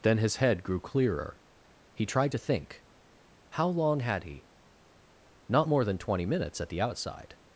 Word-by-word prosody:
Then 110 Hz, 0 st, +5 dB
his 110 Hz, -1 st, +2 dB
head 120 Hz, -9 st, +3 dB
grew 95 Hz, -1 st, -2 dB
clearer. 130 Hz, +2 st, -1 dB, 0.5 s
He 110 Hz, -, -2 dB
tried 130 Hz, +6 st, +2 dB
to 135 Hz, -, -1 dB
think. -, -, -3 dB, 0.7 s
How 160 Hz, +2 st, +1 dB
long 155 Hz, -5 st, +2 dB
had 110 Hz, -7 st, -1 dB
he? 70 Hz, -2 st, -15 dB, 1.0 s
Not 155 Hz, +8 st, +4 dB
more 145 Hz, -4 st, +4 dB
than 100 Hz, -2 st, -1 dB
twenty 90 Hz, -2 st, -2 dB
minutes -, -, -2 dB
at -, -, -5 dB
the -, -, -4 dB
outside. -, -, -4 dB
120 Hz, 165 wpm, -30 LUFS, 100-145 Hz, 1.0 s, Then